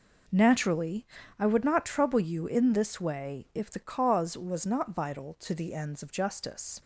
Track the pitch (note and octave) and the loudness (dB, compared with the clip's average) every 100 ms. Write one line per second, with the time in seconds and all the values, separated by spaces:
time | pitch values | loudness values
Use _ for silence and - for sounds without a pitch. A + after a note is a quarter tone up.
0 | _ _ _ F#3+ A3+ B3 G3 D#3+ D#3+ G#3 | _ _ _ 6 6 6 2 0 -2 -6
1 | - - - - G#3 A3+ C4 E4 - - | -10 -20 -20 0 2 4 4 0 0 2
2 | C#4+ B3+ E3 E3 E3 A#3+ B3 G#3 G#3+ - | 4 4 2 -4 0 4 4 4 0 -2
3 | F3 C#3+ C#3 C#3 - F3+ G#3 - - - | -4 -4 -8 -10 -10 -8 -8 -10 -8 0
4 | B3+ G3+ E3 - F3+ F3 F#3+ B3 C4+ F3 | 2 4 0 -6 -6 -4 -2 -2 -2 -4
5 | D3 C#3+ C#3 - - E3 E3 D#3 D3+ D3 | -4 -6 -12 -14 -8 -6 -4 -6 -8 -8
6 | D3 - G3 - - - - - | -8 -4 -4 -4 -12 -12 -14 -14